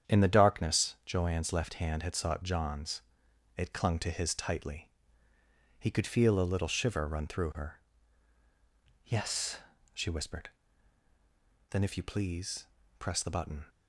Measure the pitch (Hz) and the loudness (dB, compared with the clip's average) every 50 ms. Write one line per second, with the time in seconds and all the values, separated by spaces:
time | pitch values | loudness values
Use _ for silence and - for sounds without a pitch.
0 | _ - 113 101 98 95 98 107 101 104 - - - 78 78 - - - - _ | _ 6 6 6 6 8 8 8 8 8 6 2 -2 0 2 0 0 -2 -4 _
1 | _ - - 92 87 87 82 82 82 - - 85 82 - - - 87 80 78 80 | _ -4 -2 0 0 2 0 0 -2 0 0 -2 -2 -2 -6 -4 -4 -2 -2 -2
2 | 82 87 - - - 87 78 - 90 90 90 82 80 73 73 71 73 - - - | -4 -4 -4 -4 -2 -2 -4 -4 -2 -2 -2 0 -2 -2 -4 -6 -8 -8 -10 -10
3 | _ _ _ _ _ - _ _ _ _ _ - 90 - - - - 90 82 80 | _ _ _ _ _ -20 _ _ _ _ _ -6 -6 -6 -4 0 0 2 2 0
4 | - 85 85 - 90 78 - - - - 87 76 - 76 71 73 - _ _ _ | -2 -4 -2 -2 -2 -2 -2 -4 -4 -4 -4 -4 -4 -8 -10 -10 -12 _ _ _
5 | _ _ _ _ _ _ _ _ _ _ _ _ _ _ _ - - 113 - - | _ _ _ _ _ _ _ _ _ _ _ _ _ _ _ -6 -6 -2 0 0
6 | 104 - - 120 117 113 104 95 92 87 92 90 85 80 - - - 123 - 78 | -2 0 2 6 6 6 6 6 4 2 2 0 0 -2 -2 0 -2 0 0 0
7 | 76 73 76 76 76 78 - - 87 78 - - 73 71 - _ _ _ _ _ | -2 -2 -2 -4 -4 -4 -2 -2 -2 -2 -4 -6 -10 -10 -10 _ _ _ _ _
8 | _ _ _ _ _ _ _ _ _ _ _ _ _ _ _ _ _ _ _ _ | _ _ _ _ _ _ _ _ _ _ _ _ _ _ _ _ _ _ _ _
9 | _ - 117 107 - - - - - - - - - - _ _ _ _ _ - | _ -2 -2 -2 -2 -2 -4 -4 -4 -6 -8 -12 -16 -20 _ _ _ _ _ -6
10 | - - 82 76 - - - 80 - - _ _ _ _ _ _ _ _ _ _ | -6 -4 -4 -4 -6 -6 -8 -10 -10 -14 _ _ _ _ _ _ _ _ _ _
11 | _ _ _ _ _ _ _ _ _ _ _ _ _ _ - 98 101 95 - - | _ _ _ _ _ _ _ _ _ _ _ _ _ _ 0 0 0 0 0 -4
12 | - - - 104 101 90 85 85 92 - - - - _ _ _ _ _ _ _ | -6 -4 -4 -2 -2 -2 -4 -6 -6 -8 -10 -10 -12 _ _ _ _ _ _ _
13 | - - 87 - - - - 92 80 - 78 73 73 - _ _ _ | -6 -4 -2 -2 -4 -2 -4 -4 -4 -4 -8 -10 -10 -16 _ _ _